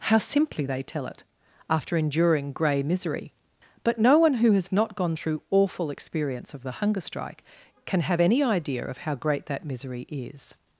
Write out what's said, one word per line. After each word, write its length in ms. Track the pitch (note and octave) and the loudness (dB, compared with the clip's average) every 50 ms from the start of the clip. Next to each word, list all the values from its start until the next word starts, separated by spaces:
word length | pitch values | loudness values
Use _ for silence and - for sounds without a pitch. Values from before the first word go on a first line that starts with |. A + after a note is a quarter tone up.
| - | 4
How 120 | - A3 | 4 4
simply 480 | A3 - - - C#4+ D#4 - - - C#3+ | 4 4 2 2 0 0 0 -2 -6 -4
they 180 | C3 C3 C3 | -4 -4 -4
tell 240 | C3 - - D#3 C3 | -4 -4 -6 -6 -6
it. 180 | - - - - _ _ _ _ _ _ _ _ - | -6 -10 -14 -20 _ _ _ _ _ _ _ _ 0
"After 260 | D#3+ D#3 - - F3 | 0 0 0 0 0
enduring 560 | E3 D#3 D3+ C3+ D#3 E3+ E3+ D#3+ D3 C#3 C#3+ | 0 0 2 2 4 4 4 4 2 0 -4
grey 300 | C3 - D#3+ D3 C#3+ C#3 | -4 0 0 2 2 2
misery" 520 | C3+ D3 F3 F#3 - E3+ C#3+ - - - _ _ _ _ _ _ _ _ _ _ _ | 2 0 -2 -2 -2 -4 -6 -6 -8 -12 _ _ _ _ _ _ _ _ _ _ _
But 140 | A#3 A3+ | -2 2
no 200 | A3+ G#3+ B3 C#4+ | 4 4 6 6
one 180 | D#4+ E4 D#4 C#4 | 6 6 4 4
who 160 | A3+ A#3 A#3 G3+ | 4 4 4 4
has 180 | G3 E3+ - | 4 2 0
not 240 | F#3 G3 A3 - - | 0 0 0 0 -2
gone 200 | - F3+ E3 E3 | -2 -2 -2 -2
through 300 | - - D#3+ D#3 D#3 _ _ | -2 -2 -2 -4 -4 _ _
awful 400 | F#3+ G3 G3 F#3+ - - E3+ D3 | 2 2 2 2 0 -4 -4 -4
experience 640 | C#3+ - - - - D#3+ D3+ C#3 B2+ B2 - - - | -4 -8 -10 -6 -4 -2 -2 -2 -4 -6 -8 -12 -14
of 100 | C3 B2 | -8 -8
the 100 | C3 B2 | -8 -4
hunger 280 | - G3+ G#3 G#3 G3 | -2 -2 0 0 -2
strike 420 | - - - - C3 - - - _ - - - - _ _ _ _ | -4 -6 -8 -8 -8 -8 -12 -16 _ -20 -20 -20 -20 _ _ _ _
can 160 | - - F3+ | -2 -2 0
have 200 | C#3+ C#3+ F3+ D#3 | 0 0 2 4
any 240 | F3 F3 A3+ C#4 C#4+ | 4 4 4 2 2
idea 420 | B3 G#3+ F3+ D3+ - C3 A#2+ B2+ | 0 0 -2 -2 -2 -4 -4 -4
of 120 | - B2+ | -6 -8
how 180 | - - D#3+ C#3+ | -6 -4 -6 -6
great 300 | B2 - D#3 D3 - - | -2 0 0 0 0 -2
that 200 | - C#3+ - - | -6 -8 -6 -4
misery 400 | D3+ C3 A#2+ - C3 B2+ B2 B2+ _ | -6 -8 -6 -6 -8 -8 -8 -8 _
is. 460 | D3 C#3 A#2+ A#2+ - C3+ - - - _ _ _ _ | -8 -8 -8 -8 -12 -14 -18 -18 -20 _ _ _ _